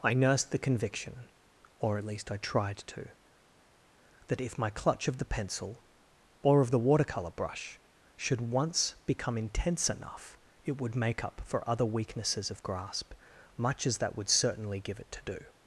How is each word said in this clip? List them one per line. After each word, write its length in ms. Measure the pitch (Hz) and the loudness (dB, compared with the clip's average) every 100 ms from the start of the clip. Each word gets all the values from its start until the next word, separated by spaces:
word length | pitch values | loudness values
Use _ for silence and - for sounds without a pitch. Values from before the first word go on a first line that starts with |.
I 120 | 117 | 4
nursed 340 | 127 131 135 - | 6 6 4 2
the 80 | - | -2
conviction, 720 | 135 120 104 - - 127 120 _ _ _ - _ | 2 2 0 -4 -10 -12 -16 _ _ _ -20 _
or 220 | 113 104 | 0 0
at 40 | |
least 280 | 104 104 - | -4 -8 -6
I 60 | 101 | -6
tried 400 | - 120 101 101 - | 0 0 0 -6 -10
to, 220 | - - - _ _ _ _ _ _ _ _ - - - | -12 -12 -16 _ _ _ _ _ _ _ _ -20 -20 -4
that 140 | 131 | -2
if 160 | 123 - | -2 -2
my 120 | 107 | -2
clutch 380 | - - - - | 2 0 2 -2
of 100 | 131 | -2
the 60 | |
pencil 600 | - - 98 - 98 117 - _ _ _ _ _ | -4 -4 -4 -6 -8 -10 -18 _ _ _ _ _
or 160 | 143 143 | 6 6
of 100 | 123 | 6
the 100 | 123 | 4
watercolour 520 | 120 151 139 - 85 | 6 6 4 -2 -6
brush 480 | - 82 - - - _ _ - - | -4 -6 -6 -12 -14 _ _ -20 -8
should 240 | - 120 | -2 0
once 540 | 117 123 160 - - - | 2 2 2 0 -2 -2
become 320 | - 135 - 113 | -2 0 0 -2
intense 520 | 110 - 175 170 - | 0 0 2 2 0
enough 480 | - - - - - - - | -2 -8 -14 -16 -20 -20 -10
it 180 | - 139 | -6 -2
would 140 | 120 123 | -2 2
make 280 | 113 117 | 0 0
up 180 | - - - | -4 -6 -4
for 220 | 123 - | -2 0
other 160 | 117 117 | 2 2
weaknesses 640 | 113 110 120 101 - 101 | 2 -2 -4 -2 -2 -4
of 140 | 101 | -6
grasp 500 | - 92 95 - - - - - - - | -6 -4 -4 -8 -8 -16 -20 -20 -16 -2
much 300 | 120 135 135 | -2 0 -2
as 120 | 117 | 0
that 200 | 107 - | -2 -2
would 120 | 101 | 2
certainly 500 | - 123 113 104 98 | 4 4 0 -4 -4
give 180 | 98 127 | -6 -8
it 140 | - | -10
to 100 | - | -8
do. 240 | - 95 - - | -6 -8 -10 -20